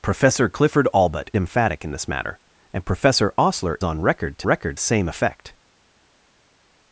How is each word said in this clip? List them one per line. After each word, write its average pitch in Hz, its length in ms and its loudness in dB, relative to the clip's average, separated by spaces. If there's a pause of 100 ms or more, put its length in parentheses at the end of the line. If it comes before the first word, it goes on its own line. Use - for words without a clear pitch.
Professor - 480 2
Clifford 143 460 2
Allbutt 82 400 2
emphatic 95 480 0
in 78 80 -8
this - 160 -8
matter 65 320 -6 (340)
and 90 100 -4
Professor 113 540 2
Osler 135 460 0
on 80 160 -2
record 82 380 -2
to - 100 -6
record 92 380 -2
same 101 320 0
effect. - 440 -4 (1400)